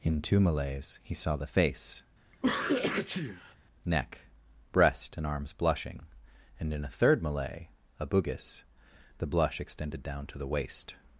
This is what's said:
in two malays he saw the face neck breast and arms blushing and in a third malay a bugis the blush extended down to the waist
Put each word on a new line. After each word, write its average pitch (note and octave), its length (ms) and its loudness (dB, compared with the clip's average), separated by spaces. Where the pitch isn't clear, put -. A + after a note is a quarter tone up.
in D#2 160 2
two G2+ 200 4
malays C#2+ 640 0
he - 100 -8
saw D#2 220 0
the D2 100 -6
face - 560 0
neck E2 360 0
breast E2+ 460 4
and D#2 80 -2
arms D2 260 -4
blushing - 540 -2
and D#2 120 -2
in D2 120 -4
a D2 100 -8
third B2+ 260 4
malay D2 500 -4
a C#2 80 -4
bugis C#2+ 560 0
the D#2+ 80 -2
blush D#2 320 2
extended D2+ 420 -6
down C#2+ 260 -6
to - 120 -12
the C#2 80 -4
waist C#2 480 -4